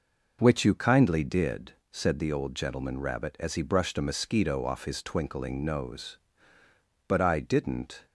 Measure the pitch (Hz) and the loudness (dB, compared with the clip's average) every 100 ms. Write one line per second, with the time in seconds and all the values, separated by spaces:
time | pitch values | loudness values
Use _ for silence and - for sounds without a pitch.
0 | _ _ _ _ 117 120 107 - - 135 | _ _ _ _ 6 6 4 4 4 6
1 | 117 80 67 90 76 50 - _ _ - | 6 4 0 0 -2 -4 -12 _ _ -2
2 | 92 71 78 73 69 65 69 64 65 65 | -2 0 -2 -2 -4 -6 -6 -6 -6 -4
3 | 67 60 73 - 82 - 71 92 87 - | -6 -6 -8 -6 -6 -4 2 2 2 -2
4 | 71 - - 113 80 67 64 65 - 69 | -4 -4 -2 0 0 -2 -4 -6 -8 -8
5 | - 90 71 69 64 67 76 76 62 60 | -4 -4 -4 -6 -6 -4 -4 -4 -6 -12
6 | - - _ _ _ - _ _ _ _ | -16 -18 _ _ _ -20 _ _ _ _
7 | _ 92 90 80 62 139 - 62 64 - | _ 2 2 0 0 -2 -2 -8 -8 -16
8 | _ | _